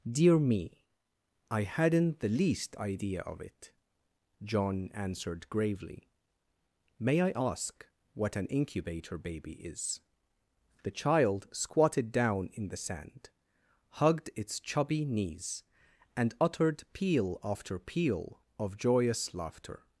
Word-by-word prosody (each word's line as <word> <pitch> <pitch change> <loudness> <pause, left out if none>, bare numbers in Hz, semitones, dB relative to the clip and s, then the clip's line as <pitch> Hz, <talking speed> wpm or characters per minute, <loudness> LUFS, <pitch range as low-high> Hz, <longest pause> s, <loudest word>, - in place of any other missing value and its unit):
"Dear 165 +6 +8
me, 115 - +1 0.7
I 110 -2 +1
hadn't 165 - +3
the 110 - +1
least 140 - +1
idea 100 -3 -4
of - - -10
it," - - -15 0.7
John 100 -3 0
answered 90 -4 -6
gravely. 105 -7 -3 0.9
"May 135 +9 +3
I 185 +1 +4
ask 130 -1 -2 0.3
what 105 0 -2
an 95 -3 -2
Incubator 90 - -3
Baby 80 -1 -9
is?" - - -4 0.8
The - - -4
child 100 0 +3
squatted 150 -7 +3
down 110 -7 +2
in 105 -5 -6
the 90 - -8
sand, - - -8 0.6
hugged 160 +1 +3
its 105 -1 -4
chubby 150 0 0
knees, 105 - -3 0.5
and 115 -2 +2
uttered 160 -2 +3
peal 145 - +1
after 100 -2 -4
peal 125 - -2 0.2
of 100 -1 -5
joyous 120 0 +3
laughter. - - -10
110 Hz, 115 wpm, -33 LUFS, 95-150 Hz, 0.9 s, Dear